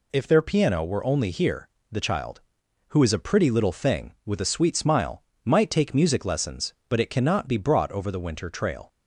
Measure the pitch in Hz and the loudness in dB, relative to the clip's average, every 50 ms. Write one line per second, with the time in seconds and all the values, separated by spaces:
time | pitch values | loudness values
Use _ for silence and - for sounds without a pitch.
0 | _ _ - 139 - - 160 160 156 - - 202 208 143 92 82 82 85 98 101 | _ _ -4 -4 2 4 4 4 4 2 0 2 2 2 2 0 -2 -2 -4 -4
1 | - 127 139 147 117 95 82 - 180 127 73 64 - _ _ _ _ _ 110 104 | -2 0 0 0 0 -2 0 0 0 0 0 -4 -10 _ _ _ _ _ -6 -6
2 | - - 98 73 62 58 58 - _ _ _ _ _ _ _ _ _ _ - 151 | -4 -2 -4 -4 -4 -8 -14 -18 _ _ _ _ _ _ _ _ _ _ 2 4
3 | 135 104 110 98 - - - 208 185 135 110 113 107 92 87 - - 139 107 69 | 4 4 2 -2 -2 2 2 4 4 4 2 2 2 0 -2 0 -2 -2 0 -2
4 | 57 55 _ _ _ 107 101 92 95 - - - 165 147 - - - 156 156 131 | -6 -12 _ _ _ -6 -4 -2 -2 -4 0 0 0 0 0 0 0 2 0 2
5 | 85 62 55 - _ _ _ _ _ 110 147 208 220 - - 165 147 - - 135 | 0 -4 -8 -12 _ _ _ _ _ 2 2 2 2 2 0 0 0 2 2 2
6 | 170 165 127 - - 92 80 76 - - 65 65 - - _ _ _ _ 123 113 | 2 2 2 0 -2 -2 -4 -4 -4 -8 -8 -10 -10 -10 _ _ _ _ 0 0
7 | 113 - - 127 123 151 190 208 - 131 123 107 92 139 151 110 76 - - 98 | 0 0 0 0 2 2 0 0 -2 -2 -4 -2 0 2 2 2 0 0 -4 -6
8 | 90 101 92 92 87 85 78 - - 85 - - 110 92 69 50 - _ _ _ | -4 -4 -6 -4 -6 -6 -6 -6 -10 -10 -8 -4 -4 -4 -4 -6 -12 _ _ _
9 | _ | _